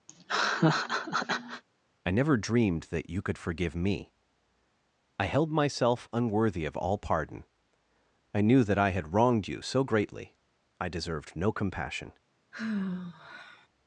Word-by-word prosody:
I 90 Hz, -, 0 dB
never 135 Hz, -, +4 dB
dreamed 105 Hz, -, +1 dB
that -, -, -5 dB
you 100 Hz, +4 st, -3 dB
could -, -, -4 dB
forgive 85 Hz, -1 st, -4 dB
me; 95 Hz, +2 st, -2 dB, 1.1 s
I -, -, +2 dB
held 155 Hz, +4 st, +1 dB
myself 130 Hz, -5 st, +2 dB
unworthy 110 Hz, -7 st, +1 dB
of 70 Hz, -, -6 dB
all -, -, -1 dB
pardon. -, -, -3 dB, 0.9 s
I 105 Hz, -, +2 dB
knew 125 Hz, +5 st, +7 dB
that 100 Hz, -2 st, +1 dB
I 100 Hz, 0 st, +5 dB
had 90 Hz, -3 st, -4 dB
wronged 115 Hz, -3 st, +4 dB
you -, -, -7 dB
so 130 Hz, +1 st, +1 dB
greatly, 110 Hz, -6 st, -2 dB, 0.5 s
I -, -, -2 dB
deserved 80 Hz, -4 st, -6 dB
no 100 Hz, +7 st, +1 dB
compassion." 100 Hz, -4 st, -5 dB
105 Hz, 120 wpm, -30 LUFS, 90-120 Hz, 1.1 s, knew